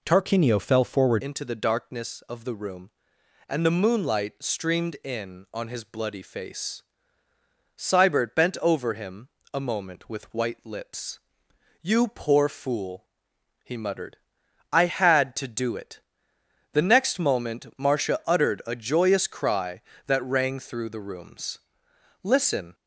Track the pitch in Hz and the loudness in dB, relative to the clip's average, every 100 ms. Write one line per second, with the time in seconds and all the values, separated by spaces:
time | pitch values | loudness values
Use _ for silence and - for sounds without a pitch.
0 | - 175 185 190 143 104 - 131 123 - | 4 2 4 4 6 4 4 2 2 2
1 | 131 113 139 139 123 110 117 117 _ 123 | 2 2 -2 -8 -8 -2 0 0 _ -10
2 | 117 - - 120 117 107 101 92 92 _ | -10 -14 -12 -10 -8 -6 -8 -10 -16 _
3 | _ _ _ _ - 143 165 170 208 240 | _ _ _ _ -8 0 2 2 2 2
4 | 151 107 104 _ - - 160 170 170 160 | 0 -2 -2 _ -8 -4 -2 -2 -2 -6
5 | 139 120 95 92 95 117 113 120 107 110 | -8 -8 -8 -14 -12 -10 -8 -8 -10 -6
6 | 110 104 - 104 95 - - - _ _ | -6 -6 -10 -10 -10 -10 -10 -12 _ _
7 | _ _ _ _ _ _ _ _ - 180 | _ _ _ _ _ _ _ _ 2 4
8 | 185 143 117 - 175 160 165 156 123 104 | 6 4 0 2 0 2 2 2 0 -4
9 | 98 95 123 _ _ 143 135 107 95 90 | -8 -12 -18 _ _ -6 -4 -4 -6 -14
10 | - 110 - 113 117 - 110 104 - - | -10 -10 -6 -4 -2 -4 -10 -10 -10 -12
11 | - - _ _ _ _ _ _ 165 226 | -12 -14 _ _ _ _ _ _ 0 2
12 | 240 - - 147 143 - 135 117 95 92 | 2 -2 4 4 4 -2 -4 -4 -4 -10
13 | _ _ _ _ _ _ _ 120 107 95 | _ _ _ _ _ _ _ -6 -4 -6
14 | 92 _ _ _ _ _ _ 165 175 - | -10 _ _ _ _ _ _ 4 4 4
15 | 185 156 135 - 131 110 127 98 - - | 6 6 4 -4 -8 -2 -2 -2 -10 -20
16 | _ _ _ _ _ _ _ 147 180 240 | _ _ _ _ _ _ _ 0 4 4
17 | 254 - 156 127 120 113 123 - 139 147 | 4 0 2 2 0 -8 -12 -2 0 2
18 | - 131 - 175 135 101 - 120 110 156 | 0 -2 0 2 2 0 -6 -8 0 2
19 | 185 190 - - 131 101 90 92 _ - | 4 2 0 -2 0 0 -2 -8 _ -20
20 | - 135 127 131 131 135 - 120 113 107 | -2 -2 0 0 0 -4 -8 -6 -6 -8
21 | 101 90 85 78 - - _ _ _ _ | -8 -10 -12 -12 -12 -12 _ _ _ _
22 | _ _ 185 262 - 113 87 - | _ _ 0 2 2 -4 -8 -18